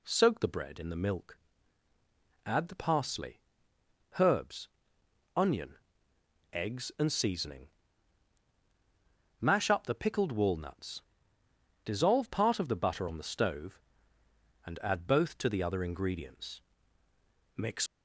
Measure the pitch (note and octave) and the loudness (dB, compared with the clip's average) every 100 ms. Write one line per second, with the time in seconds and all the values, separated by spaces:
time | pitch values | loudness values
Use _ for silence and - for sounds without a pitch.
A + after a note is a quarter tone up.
0 | - - A3+ A3 - D#2+ C#2 C#2+ E2 E2 | -4 4 4 4 -4 -4 -8 -8 -6 -2
1 | G2 F2+ - - _ _ _ _ _ _ | -2 -2 -8 -20 _ _ _ _ _ _
2 | _ _ _ _ - A#2+ E3+ - - D#3 | _ _ _ _ -2 -2 -2 -6 2 2
3 | C3 - C2 - _ _ _ _ _ _ | 0 -6 -10 -12 _ _ _ _ _ _
4 | _ - F#3 A2 C2 - - _ _ _ | _ 4 4 4 0 -14 -16 _ _ _
5 | _ _ _ - G3 A2 C#2 - _ _ | _ _ _ 2 2 2 -4 -14 _ _
6 | _ _ _ _ _ F2 F#2+ B2 - - | _ _ _ _ _ -4 -4 -4 -10 -2
7 | D3+ - G#2+ F2 D2 C2+ B1+ _ _ _ | -2 0 -2 -2 -8 -10 -18 _ _ _
8 | _ _ _ _ _ _ _ _ _ _ | _ _ _ _ _ _ _ _ _ _
9 | _ _ _ _ B2 G3+ - B2 - A#2 | _ _ _ _ 2 2 2 0 0 -2
10 | G#3+ G#3 F#3+ G#2+ G2+ E2 D2 - - - | -2 0 -2 2 2 2 -6 -14 -14 -14
11 | _ _ _ _ _ _ _ _ - G2+ | _ _ _ _ _ _ _ _ -4 2
12 | E3+ B3+ A#3 - G#3+ A#3 D#3 G2 F#2+ E2+ | 4 4 0 2 2 2 -2 0 0 0
13 | F2+ E2 - - G#2 D2 F2 - _ _ | -6 -6 -8 0 0 0 -10 -16 _ _
14 | _ _ _ _ _ _ - E2+ G2+ F#2 | _ _ _ _ _ _ -12 -6 -2 -2
15 | F2 C#3+ E3 - B2+ G2+ F2 F#2 F2+ F2 | 2 2 2 -2 -2 0 0 0 -2 -2
16 | F#2+ F2 C2 - - - _ _ _ _ | -2 -2 -8 -14 -14 -16 _ _ _ _
17 | _ _ _ _ _ - A2 - - _ | _ _ _ _ _ -6 -6 -4 -6 _